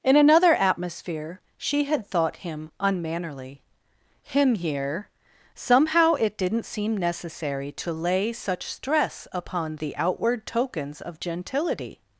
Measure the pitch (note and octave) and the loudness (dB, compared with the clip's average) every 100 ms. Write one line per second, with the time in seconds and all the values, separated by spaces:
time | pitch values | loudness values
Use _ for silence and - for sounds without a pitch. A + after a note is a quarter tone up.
0 | C4 C#4+ D4 D#4+ F4 C4+ F#3+ F3+ F3 - | 6 6 8 8 6 4 2 0 -4 -6
1 | - D#3 D#3 F#3 _ _ - C#4+ C#4+ D4 | -6 -6 -6 -12 _ _ -2 -2 0 -2
2 | G3+ F3 D#3+ - F3+ D#3 D#3 _ G3 F#3+ | 0 0 0 -2 -8 -8 -10 _ -2 0
3 | E3 E3+ E3+ C#3 C3 C#3+ _ _ _ _ | -2 -4 -6 -10 -12 -16 _ _ _ _
4 | _ _ - C#4 C#4 G#3+ E3 C#3 C#3 D#3+ | _ _ -2 2 4 2 -2 -2 -2 -4
5 | - _ _ _ _ - - B3 D#4 E4+ | -8 _ _ _ _ -18 4 4 6 4
6 | E4 E4 G#3+ - F3+ A3+ - - G#3 G#3+ | 4 4 0 0 0 0 -4 -4 -2 0
7 | F3 E3+ E3 - D3 C#3 C#3 - F3 D#3+ | -2 -2 -10 -6 -4 -4 -6 -6 -6 -2
8 | E3+ F#3 G#3+ A3+ - F3+ - - - D4+ | 0 0 -2 -4 -4 -4 -6 -8 -2 0
9 | G3+ - - F3+ - F3+ D#3+ D#3 D3+ - | 0 -6 -10 -8 -6 -4 -4 -4 -6 -2
10 | E3+ - A3+ A#3+ - A#3 C4 E3 C#3+ D3 | -2 0 -2 -2 -2 -2 -2 -4 -6 -8
11 | - D#3 F3 E3+ F3 C4+ E4+ G#3 A#2+ - | -12 -8 -6 -6 -4 -2 -2 -4 -8 -12
12 | _ | _